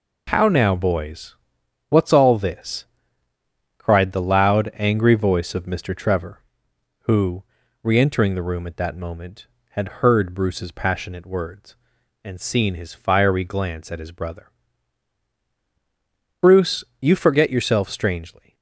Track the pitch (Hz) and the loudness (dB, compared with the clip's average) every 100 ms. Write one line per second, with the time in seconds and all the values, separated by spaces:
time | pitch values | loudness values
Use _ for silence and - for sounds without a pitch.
0 | _ _ - - 214 160 107 92 92 82 | _ _ -4 0 2 4 2 2 0 -2
1 | 76 80 - _ _ _ _ _ _ 143 | -6 -14 -20 _ _ _ _ _ _ 0
2 | - 151 131 113 95 - - - - _ | 4 4 4 2 -2 -6 -14 -16 -16 _
3 | _ _ _ _ _ _ _ _ - 101 | _ _ _ _ _ _ _ _ 2 4
4 | 95 95 90 95 98 104 104 - 104 107 | 2 -2 0 2 4 2 -2 -4 -2 2
5 | 120 110 104 90 85 92 90 92 - - | 4 4 2 0 -2 -8 -6 -8 -6 -6
6 | - 95 87 - _ _ _ _ _ _ | 0 -2 -2 -18 _ _ _ _ _ _
7 | - 107 95 90 _ _ _ _ 113 113 | 0 0 0 -4 _ _ _ _ 0 2
8 | 143 - 101 92 87 87 87 - 87 85 | 2 2 0 0 -4 -6 -8 -6 -6 -6
9 | 87 85 90 104 - _ _ - 98 - | -10 -10 -14 -16 -20 _ _ -8 -8 0
10 | 123 117 90 90 95 - 87 - 95 92 | 2 2 0 -2 -4 -4 -12 -6 -4 -4
11 | - 90 92 92 82 98 - _ _ _ | -8 -14 -8 -8 -8 -12 -20 _ _ _
12 | _ _ 104 92 - 123 107 85 85 - | _ _ -16 -12 -4 -2 -2 -4 -14 -10
13 | - 95 101 92 90 98 92 82 - 82 | 0 2 2 0 -4 -4 -6 -8 -12 -12
14 | 80 87 82 85 _ _ _ _ _ _ | -12 -10 -10 -10 _ _ _ _ _ _
15 | _ _ _ _ _ _ _ _ _ _ | _ _ _ _ _ _ _ _ _ _
16 | _ _ _ _ 180 190 175 - - _ | _ _ _ _ 6 6 4 -6 -12 _
17 | 139 185 - 139 156 127 - 110 98 - | 0 2 2 2 0 0 0 0 0 -4
18 | 104 85 85 _ _ _ | -4 -4 -10 _ _ _